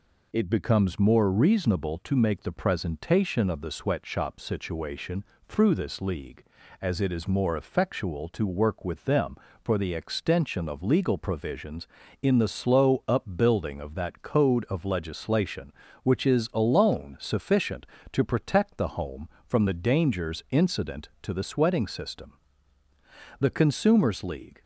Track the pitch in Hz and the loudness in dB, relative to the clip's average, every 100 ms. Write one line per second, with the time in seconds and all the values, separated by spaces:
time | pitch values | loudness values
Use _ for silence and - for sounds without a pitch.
0 | _ _ _ 113 90 104 - 110 95 90 | _ _ _ -4 0 -2 2 4 4 2
1 | 101 113 101 95 156 220 131 90 76 82 | 4 4 4 4 4 4 2 0 -2 -6
2 | - 135 113 101 - - 104 87 87 80 | -2 2 2 0 -6 -2 0 0 -2 -6
3 | - 180 190 - 95 78 78 - 104 82 | 0 0 2 0 0 -2 -6 -6 -4 -4
4 | - - 73 - - 85 - 82 78 71 | -4 -4 -4 -8 -8 -8 -6 -6 -6 -8
5 | - 92 - _ _ - 220 110 71 - | -6 -8 -8 _ _ 2 2 2 -2 -4
6 | 95 82 65 64 _ _ - - 95 85 | -4 -4 -8 -18 _ _ -20 -6 -4 -2
7 | 98 85 82 98 92 80 - - 185 - | -2 -2 -2 0 0 -2 -2 -2 -2 -4
8 | 95 73 82 - 104 90 110 - 92 82 | -6 -6 -10 -4 -4 0 0 0 -8 -6
9 | - 139 - - - - - 107 95 82 | 0 0 -2 -10 -20 -12 -2 0 0 -4
10 | - - - 170 160 - 80 73 92 170 | -6 -6 0 0 0 -4 -6 -4 0 0
11 | 175 95 - 80 82 69 78 80 - - | 0 -2 -2 -4 -6 -8 -10 -12 -12 -20
12 | - - 139 127 110 - 123 127 135 131 | -20 -4 2 4 2 0 2 4 4 2
13 | - 123 - 87 117 110 78 69 76 80 | 0 -2 -2 0 2 2 -2 -8 -8 -6
14 | 87 - - 151 139 123 - 92 98 92 | -6 -8 -2 2 4 2 -2 -6 -2 -2
15 | 80 76 - 110 98 - 69 _ - - | -4 -10 -2 0 0 -6 -14 _ -20 -4
16 | 127 127 139 127 113 113 110 151 220 101 | 0 2 2 2 0 0 2 4 4 0
17 | 71 69 - 107 - 196 - 90 - - | -6 -16 -6 -6 0 0 0 -8 -12 -20
18 | - - 127 120 - 196 - - 87 - | -6 -2 0 -2 2 0 0 -4 -4 -2
19 | 73 67 78 - _ 120 98 85 110 147 | -6 -8 -14 -18 _ 2 2 0 0 2
20 | 160 90 80 82 - 139 180 - 73 69 | 2 0 -4 -6 -2 0 2 0 -6 -8
21 | - _ - 90 98 - 165 180 101 - | -14 _ -6 -4 -4 0 0 2 -4 -6
22 | - - 71 _ _ _ _ _ _ _ | -12 -12 -18 _ _ _ _ _ _ _
23 | _ - - - 135 - 156 - 214 226 | _ -20 -20 -2 -2 4 2 4 4 6
24 | 135 95 92 73 - - | 4 0 -6 -8 -10 -20